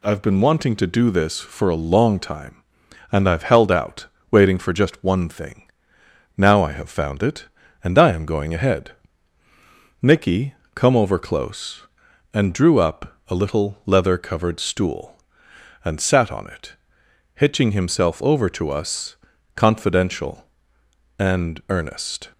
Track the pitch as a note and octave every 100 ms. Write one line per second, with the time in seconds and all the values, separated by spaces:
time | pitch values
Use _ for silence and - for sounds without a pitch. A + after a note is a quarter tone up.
0 | G#2 G#2 A2 F#2+ B2+ D#3 C#3 G#2+ F2+ A2
1 | A#2+ F2+ D#2 - - - G2 D#2+ E2 F#2+
2 | A#2 G2 - D2+ C#2+ - _ _ _ -
3 | - G2+ F#2+ E2 - A#2+ G#2 F2 G1+ -
4 | - _ _ G#2+ G2 F#2 - F2 G2 -
5 | F#2+ F#2 E2+ - C#2+ - _ _ _ _
6 | _ _ _ - G2 G#2 D#2 C#2+ - -
7 | C#2+ C#2+ B2 - - _ _ _ F2 G2+
8 | E3 E2 D#2 D#2 D2+ E2 C3 D#2 - -
9 | _ _ _ _ _ _ _ _ _ _
10 | B2 D#3 - F2+ C#3 _ _ - B2+ B2+
11 | G2 F#2 - D#2 B1 - - - - _
12 | _ _ _ G#2+ G3+ - E3 C#3 E2 -
13 | - _ _ F#2 G2 A2 G2+ G2 - F#2+
14 | F#2 F2+ - D#2+ F2 E2 - - F#2 G1+
15 | G1+ _ _ _ _ - - _ - D#2
16 | - C#3 A2+ G#1 G1+ - - - _ _
17 | _ _ _ - C#3+ - A#2+ G2+ F2+ -
18 | F2 - C3+ D3+ F#2+ - D#2 C#2+ - -
19 | - _ _ _ _ - A2 A2 G#2 F2+
20 | F#2 - C#2 - _ _ _ _ _ _
21 | _ - G2 F#2 E2+ D2 - F#2+ D2+ -
22 | - - -